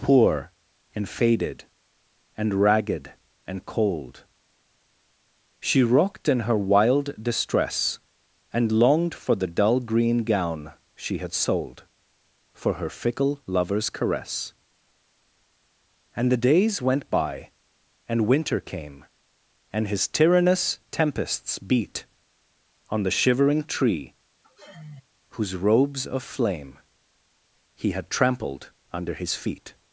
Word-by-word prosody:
Poor 120 - +4 0.4
and 105 -1 -4
faded 115 -1 0 0.7
and 105 -2 -1
ragged 100 -8 +2 0.3
and 95 0 -8
cold 85 - -2 1.4
She 130 - +3
rocked 155 +13 +2
in 130 -5 +3
her 115 0 +1
wild 110 +9 +3
distress, 120 +1 0 0.5
And 115 -1 +1
longed 145 +10 +4
for - - 0
the 95 - -2
dull 105 +8 +2
green 115 0 +1
gown 85 -8 -2 0.2
she - - -5
had - - -8
sold - - -1 0.7
For - - -1
her - - -5
fickle 140 +4 -2
lover's 95 +3 0
caress. - - -3 1.6
And 125 +1 +1
the 125 - +4
days 160 - +3
went 130 +2 0
by - - -2 0.6
and 115 -2 0
Winter 140 +6 +2
came, 75 -7 -11 0.7
And 110 -1 -1
his 100 -2 +1
tyrannous 180 +3 +4
tempests 155 -3 -1
beat 115 +3 -2 0.8
On 105 -1 -1
the 95 - 0
shivering 140 +4 +3
tree, 100 - -1 1.2
whose 105 -5 -4
robes 130 +9 +2
of 130 -1 -4
flame 80 - -4 1.0
He - - -2
had - - -7
trampled 125 - -1 0.2
under 90 -1 -5
his - - -3
feet. - - -8
115 Hz, 110 wpm, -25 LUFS, 100-135 Hz, 1.6 s, Poor